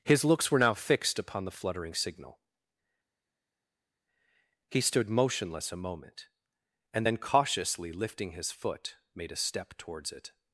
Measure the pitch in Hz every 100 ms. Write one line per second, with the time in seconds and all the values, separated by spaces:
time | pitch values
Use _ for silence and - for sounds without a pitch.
0 | - 147 151 160 - 139 120 107 - 143
1 | - - - 101 95 - 98 90 82 -
2 | - - 64 - _ _ _ _ _ _
3 | _ _ _ _ _ _ _ _ _ _
4 | _ _ _ _ _ _ _ 135 - 131
5 | 107 113 131 - 95 80 - 90 92 85
6 | 69 - - _ _ _ _ _ _ 110
7 | 110 113 - 139 - - 85 - 85 85
8 | 110 - 95 85 82 - 110 73 - -
9 | _ - 82 73 - 95 90 - - 80
10 | 73 69 - _ _